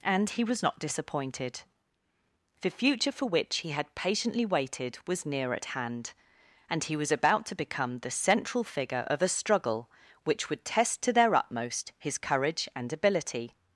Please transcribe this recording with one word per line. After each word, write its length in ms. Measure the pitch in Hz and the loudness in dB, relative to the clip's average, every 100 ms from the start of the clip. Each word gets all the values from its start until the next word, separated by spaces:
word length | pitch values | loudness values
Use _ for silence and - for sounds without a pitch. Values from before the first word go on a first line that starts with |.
And 280 | - 190 208 | 2 2 2
he 120 | - | 0
was 200 | 208 - | 0 0
not 160 | 170 - | 0 -2
disappointed. 800 | 151 - - 147 135 - 127 - - _ _ _ _ _ _ _ _ _ | -6 -4 -4 -4 -4 -6 -8 -8 -18 _ _ _ _ _ _ _ _ _
The 80 | 185 | -4
future 420 | - 262 254 285 | 2 2 4 0
for 160 | - 247 | 0 2
which 300 | 170 - - | 2 2 -4
he 120 | 170 | -2
had 240 | 147 147 | -4 -4
patiently 500 | - - 208 233 233 | -2 0 0 0 0
waited 540 | 226 170 135 - 127 - - | 2 2 0 -4 -6 -6 -4
was 180 | 180 | -4
near 280 | 151 139 127 | -2 -2 0
at 120 | 120 | -2
hand, 480 | - 135 120 120 117 - _ _ _ _ - | -4 -4 -4 -6 -10 -16 _ _ _ _ -4
and 140 | 160 | -4
he 120 | - | -2
was 160 | 151 147 | -2 0
about 340 | 147 147 - - | 4 4 4 0
to 80 | |
become 440 | - 151 - 127 123 | -8 -6 -2 -4 -4
the 120 | 127 | -6
central 520 | - - 202 - 247 | 0 4 4 2 -4
figure 420 | 226 - 131 127 - | -2 -4 -2 -2 0
of 140 | 147 | 0
a 60 | 185 | 2
struggle 640 | - - 202 117 110 117 - - - | 0 2 2 2 -4 -6 -20 -20 -8
which 260 | - - - | -2 -2 -2
would 140 | - | -6
test 380 | - - 233 - | 0 2 2 0
to 100 | - | 2
their 200 | 233 233 | 6 6
utmost 560 | 156 - 117 120 - - _ | 4 2 -4 -4 -6 -8 _
his 200 | 147 - | -6 -6
courage 520 | - 135 139 165 - | 0 2 2 0 -6
and 180 | - 120 | -6 -6
ability. 640 | 156 202 185 - 123 117 _ _ | 2 2 2 -2 -6 -8 _ _